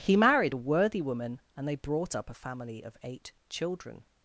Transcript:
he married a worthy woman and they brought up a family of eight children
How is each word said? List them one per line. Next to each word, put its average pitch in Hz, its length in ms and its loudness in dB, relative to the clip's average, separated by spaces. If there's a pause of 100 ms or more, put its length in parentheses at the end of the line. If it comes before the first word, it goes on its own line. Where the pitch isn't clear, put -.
he 196 140 8
married 220 380 6
a 135 40 -4
worthy 170 440 2
woman 120 400 -4 (160)
and 139 100 -6
they 147 80 -2
brought 151 400 -4
up 110 180 -6
a 120 40 -12
family 120 500 -10
of - 180 -14
eight 127 300 -12 (160)
children 160 540 -6 (220)